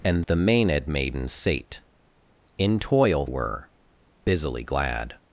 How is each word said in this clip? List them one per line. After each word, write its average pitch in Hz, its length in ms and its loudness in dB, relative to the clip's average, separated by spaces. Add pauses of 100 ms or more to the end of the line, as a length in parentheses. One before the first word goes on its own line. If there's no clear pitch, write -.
And 87 240 2
The 85 80 2
Maenad 90 520 2
maidens 67 460 -4
sate; - 480 -2 (760)
in 104 220 2
toil 101 480 2
were, 62 420 -6 (560)
Busily 76 400 -2
glad. 62 540 -4 (140)